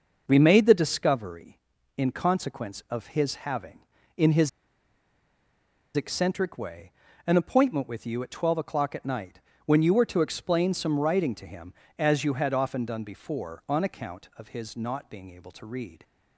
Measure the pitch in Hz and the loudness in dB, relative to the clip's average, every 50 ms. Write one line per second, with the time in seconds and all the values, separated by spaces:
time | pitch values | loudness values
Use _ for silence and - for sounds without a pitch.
0 | _ _ _ _ _ - 139 139 151 160 185 226 214 226 214 170 165 - - - | _ _ _ _ _ 4 6 8 8 10 8 8 10 8 6 6 6 -4 -4 -2
1 | - 160 139 120 107 90 85 85 - - - _ _ _ _ _ _ _ _ - | 0 0 0 0 -4 -12 -12 -14 -18 -20 -20 _ _ _ _ _ _ _ _ -2
2 | 135 131 - - - 175 185 180 - 135 - - 117 101 101 - _ _ 123 117 | -2 -2 -2 0 0 0 0 0 -4 -8 -8 -8 -10 -10 -10 -14 _ _ -8 -8
3 | - - - 151 147 135 - - - 147 135 117 90 82 - - _ _ _ _ | -8 -6 -2 -2 -2 -2 -4 -8 -8 -6 -6 -6 -8 -12 -20 -20 _ _ _ _
4 | _ _ _ - 160 156 151 165 160 139 _ _ _ _ _ _ _ _ _ _ | _ _ _ 2 2 4 4 4 2 0 _ _ _ _ _ _ _ _ _ _
5 | _ _ _ _ _ _ _ _ _ _ _ _ _ _ _ _ _ _ - 147 | _ _ _ _ _ _ _ _ _ _ _ _ _ _ _ _ _ _ -6 -6
6 | - - - - 180 185 180 - 190 175 - - 107 87 85 87 85 87 _ _ | -4 -4 -4 -2 -2 -2 0 -2 -4 -6 -4 -10 -10 -10 -10 -14 -20 -20 _ _
7 | _ _ _ _ _ - 175 180 165 - - 247 285 254 185 143 131 - 120 107 | _ _ _ _ _ 2 2 2 2 2 2 2 2 2 0 -4 -6 -6 -10 -8
8 | - 113 113 120 127 - - - - 165 170 160 151 - - 147 143 139 - 143 | -6 -6 -4 -4 -6 -8 -8 -4 -2 -2 -2 -2 -4 -4 -2 -4 -2 -2 -6 -8
9 | - 135 131 113 98 90 _ - _ _ _ _ _ - 151 156 160 165 190 240 | -6 -6 -6 -6 -8 -12 _ -20 _ _ _ _ _ 4 4 4 6 4 4 4
10 | 240 - - 180 156 - - - - - 175 165 175 190 180 - - 165 151 143 | 2 2 2 0 0 0 -2 -10 -4 -2 0 0 0 0 -2 -2 -2 -2 0 0
11 | 147 156 175 196 175 135 107 - - 82 95 87 82 90 - _ _ _ _ - | 0 0 0 0 0 -2 -4 -6 -12 -16 -14 -14 -14 -16 -18 _ _ _ _ -2
12 | 151 151 151 139 147 147 127 127 151 139 135 131 135 127 - 127 120 113 117 110 | 2 2 2 2 0 -2 -2 0 -2 0 0 0 -2 -2 -2 -6 -4 -4 -6 -8
13 | 107 107 95 - - - 156 127 95 82 82 - _ - 143 160 190 190 - - | -8 -10 -12 -16 -10 -8 -8 -6 -6 -8 -12 -14 _ -4 -2 -2 -2 -4 -6 -8
14 | 127 92 87 95 - - _ - 110 - - 120 113 107 - 120 113 120 127 143 | -12 -10 -10 -14 -16 -20 _ -20 -18 -12 -10 -10 -10 -10 -8 -6 -6 -6 -6 -6
15 | - _ - 98 92 90 87 90 87 92 - - 113 107 120 131 120 90 80 80 | -8 _ -16 -16 -16 -16 -18 -18 -20 -20 -18 -18 -14 -10 -10 -10 -10 -10 -14 -20
16 | - _ _ _ _ _ _ | -20 _ _ _ _ _ _